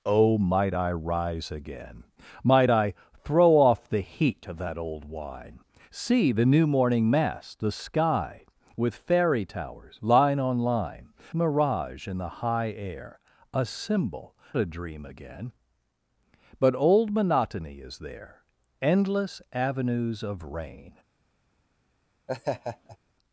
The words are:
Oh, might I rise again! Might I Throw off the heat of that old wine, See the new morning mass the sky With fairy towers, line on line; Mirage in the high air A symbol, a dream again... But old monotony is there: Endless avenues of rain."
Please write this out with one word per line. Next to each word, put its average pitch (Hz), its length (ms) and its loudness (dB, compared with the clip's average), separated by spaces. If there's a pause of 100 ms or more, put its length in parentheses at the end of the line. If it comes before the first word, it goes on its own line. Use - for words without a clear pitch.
Oh, 110 320 4
might 95 360 2
I 90 180 -2
rise 85 600 -4
again! 71 540 -12 (380)
Might 127 280 6
I 107 240 2 (280)
Throw 165 360 6
off 127 300 6
the 107 120 0
heat - 480 -2
of 85 100 -10
that 82 200 -8
old 80 260 -8
wine, 67 560 -12 (320)
See 220 400 2
the 113 140 2
new 151 200 6
morning 123 440 2
mass 131 440 -2
the 107 160 -2
sky - 760 -4 (320)
With 117 180 0
fairy 170 480 0
towers, - 560 -12
line 143 400 4
on 131 200 0
line; 113 500 -2 (240)
Mirage 143 760 -2
in 92 120 -4
the 87 100 -4
high 117 440 -2
air 101 460 -10 (360)
A 131 100 0
symbol, - 720 -4 (180)
a 110 100 2
dream 80 380 -10
again... 69 480 -14 (1080)
But 131 180 4
old 202 360 4
monotony 117 680 0
is 67 180 -16
there: - 460 -14 (380)
Endless 196 600 0 (100)
avenues 123 720 -2
of 101 180 -8
rain." 76 540 -12 (2250)